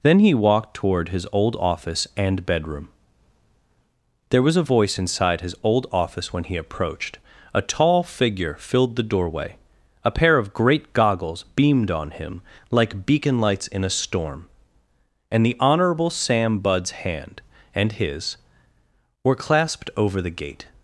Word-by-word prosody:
Then 160 +6 +7
he 210 -2 +7
walked 105 -2 +3
toward 90 -4 -1
his 90 -1 -5
old 105 +3 +1
office 85 -2 -2
and 95 -2 -1
bedroom. 75 -4 -4 1.4
There 125 - +5
was 155 +6 +3
a 180 - +4
voice 115 - +2
inside 90 -2 0
his 90 -1 -8
old 120 +4 +2
office 90 -3 -3
when - - -5
he - - -7
approached, - - -6 0.4
a - - +2
tall 175 +3 +3
figure 110 - -2
filled 125 -2 +1
the 120 - 0
doorway, 90 -6 -3 0.5
a - - +3
pair 165 0 +5
of 100 -5 -2
great 135 +6 +2
goggles 95 -6 +1
beamed 135 -8 +4
on 75 -1 -5
him 85 +3 -11 0.3
like 110 -5 +1
beacon 145 -4 +2
lights 100 -3 0
in 95 -1 -5
a 95 - -1
storm, 80 -4 -3 0.8
and 115 0 +4
the 120 +1 0
Honorable 165 +4 +3
Sam 115 - +1
Budd's 95 -2 0
hand - - -8 0.3
and 105 +2 0
his 100 -10 -4 0.9
were 130 0 +3
clasped 155 +3 0
over 100 -3 0
the 90 - -5
gate. 75 -4 -11
105 Hz, 155 wpm, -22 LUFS, 90-130 Hz, 1.4 s, Then